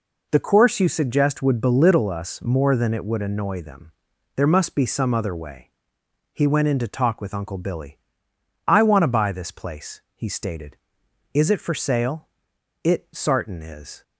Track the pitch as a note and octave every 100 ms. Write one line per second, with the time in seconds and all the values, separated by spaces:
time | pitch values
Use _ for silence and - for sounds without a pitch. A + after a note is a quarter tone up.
0 | _ _ _ D3 - G3+ A3+ - F#3 -
1 | C3+ C3 C#3 - C3+ A#2+ B2+ B2 E3+ E3+
2 | G#2 E2+ F2 - - C3 C#3 B2+ A#2 A2
3 | F#2 A2 G2+ G2+ G2+ F#2 D2+ C2+ D#2 _
4 | _ _ _ - C#3+ F3+ F3+ - B2 -
5 | B2+ A#2 G#2 E2+ D2+ C2 - _ _ _
6 | _ _ _ - D3 D3+ D3+ C#3 A#2 -
7 | A#2+ A2+ G2 G2+ G2 F#2 F#2 E2+ C#2+ -
8 | _ _ _ _ _ _ - F#3 A3 G#3
9 | D#3 A2+ G#2 F2+ E2+ - F2+ D#2 - -
10 | _ _ A2 - G2+ E2 D2 _ _ _
11 | _ _ _ C#3+ D#3 G3+ - D#3 - A#2+
12 | A#2+ D#3 _ _ _ _ _ _ D#3+ F3
13 | _ - - C3 G2 F2 D#2+ D2+ D2 -
14 | _